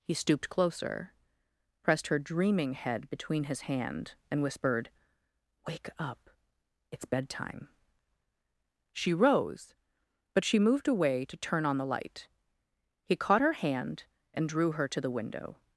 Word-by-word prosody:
He 170 - -2
stooped 155 -3 +1
closer, 175 - -1 0.7
pressed 160 -2 +3
her 150 - +2
dreaming 165 -1 +1
head 125 -1 -4
between 155 -1 -3
his 135 -3 -4
hand, 130 -4 -4 0.2
and 145 - +1
whispered: 135 -4 -1 0.8
"Wake - - -8
up; - - -7 0.6
it's - - -11
bedtime." 130 +1 -5 1.2
She 180 - 0
rose; 255 +11 +3 0.6
but - - +4
she 225 - +5
moved 250 +8 +4
away 145 - +3
to 175 - -13
turn 165 -2 -1
on 140 -1 +2
the 135 - -1
light 135 - -5 0.8
he 185 - +5
caught 200 +4 +5
her 310 +3 +5
hand 140 - -3 0.3
and 155 0 -1
drew 165 +1 +2
her 145 -2 0
to - - -3
the 130 - -2
window. 120 -3 -7
150 Hz, 140 wpm, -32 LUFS, 135-175 Hz, 1.2 s, she